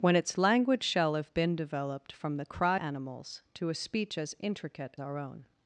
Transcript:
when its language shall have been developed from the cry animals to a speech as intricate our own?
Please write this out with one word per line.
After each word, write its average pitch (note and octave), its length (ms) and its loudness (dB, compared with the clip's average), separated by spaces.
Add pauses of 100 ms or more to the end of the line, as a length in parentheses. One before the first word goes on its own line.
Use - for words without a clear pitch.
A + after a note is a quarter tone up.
when F3 140 6
its E3+ 200 2
language A#3+ 480 4
shall D#3+ 300 2
have D3+ 200 -4
been E3+ 240 2
developed C#3 560 -4
from D3 240 -4
the C#3+ 80 -6
cry F3+ 340 2
animals C3+ 640 -8 (100)
to E3+ 160 -4
a D#3+ 60 0
speech - 420 -4
as D#3 240 -4
intricate D#3+ 580 -6
our C#3+ 200 -6
own? C3+ 260 -10 (220)